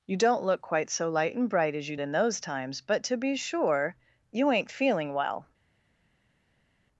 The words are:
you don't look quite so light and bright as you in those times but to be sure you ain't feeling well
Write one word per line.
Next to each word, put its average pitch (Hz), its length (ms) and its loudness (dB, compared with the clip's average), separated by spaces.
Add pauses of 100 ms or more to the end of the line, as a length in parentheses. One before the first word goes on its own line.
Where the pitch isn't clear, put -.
you 190 100 -2
don't 226 240 4
look 185 200 0
quite 156 280 -2
so 165 220 -2
light 160 240 2
and 247 120 0
bright 160 280 2
as 143 120 -6
you 151 140 -6
in 143 100 -4
those 208 300 2
times 135 400 -6
but 202 220 -2
to 247 160 -2
be 269 180 -2
sure 170 600 0 (340)
you 269 220 2
ain't 190 180 0
feeling 170 420 0
well 139 360 -2 (1500)